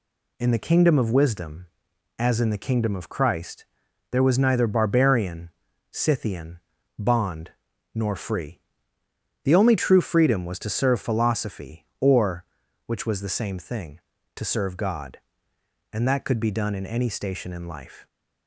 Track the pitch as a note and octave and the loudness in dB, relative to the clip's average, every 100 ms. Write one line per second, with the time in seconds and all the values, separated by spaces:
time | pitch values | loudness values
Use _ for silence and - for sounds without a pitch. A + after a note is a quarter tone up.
0 | _ _ _ _ B2 A#2 - E3+ E3+ D3 | _ _ _ _ 0 0 2 4 6 4
1 | A2+ B2+ C#3+ G2+ D#2+ D#2+ F2+ _ _ _ | 4 2 2 0 -8 -10 -16 _ _ _
2 | _ - B2 A2+ A2+ G#2 - B2 A2 F#2+ | _ -2 0 2 0 -2 -2 0 0 -4
3 | - - C3 F2 E2+ - _ _ _ _ | -8 -2 0 0 -8 -16 _ _ _ _
4 | _ B2+ C3 B2 C3+ B2+ A#2 A2+ A2 A#2+ | _ 2 2 2 2 2 2 2 2 4
5 | C3+ B2+ F#2+ E2 E2+ _ _ _ _ - | 4 2 0 -8 -12 _ _ _ _ -4
6 | - C#3 A2 F2+ D#2+ E2+ _ _ _ - | -2 0 -2 -6 -8 -14 _ _ _ -4
7 | G#2+ A#2+ G2+ D#2+ E2 _ _ _ _ A2+ | 0 0 0 -6 -12 _ _ _ _ -4
8 | G#2+ G2 - G#2 D2+ - _ _ _ _ | -2 -4 -4 -6 -6 -14 _ _ _ _
9 | _ _ _ _ C#3 F3 A3+ A3 - F#3 | _ _ _ _ 2 6 6 4 4 4
10 | - E3 D#3 G2 F2 F#2 G#2 - C3 B2 | 4 2 4 2 -2 -6 -6 -2 0 0
11 | - A2 A#2+ A#2 G#2 - C#2 D#2 _ _ | 0 0 0 -2 -6 -10 -14 -16 _ _
12 | C3+ B2+ G2+ F2 _ _ _ _ - A2+ | 4 4 4 -2 _ _ _ _ -8 -4
13 | - G2 G2 - G#2 F#2 - A#2 D#2+ D2+ | -2 -4 -4 -4 -4 -6 -6 -8 -8 -14
14 | _ _ _ - A2 A#2 G2 F2+ G2+ D#2+ | _ _ _ -10 -4 -2 -4 -4 -4 -4
15 | C#2 - _ _ _ _ _ _ _ A2 | -10 -16 _ _ _ _ _ _ _ -2
16 | B2 C3+ - A#2+ A2 G2+ G#2 G2 F#2+ A#2 | 0 0 -2 0 0 0 -2 -2 -4 -2
17 | B2 - G2 F#2 F#2 F2 E2+ D2+ C2 - | -2 -4 -6 -6 -8 -8 -8 -10 -12 -20
18 | - _ _ _ | -20 _ _ _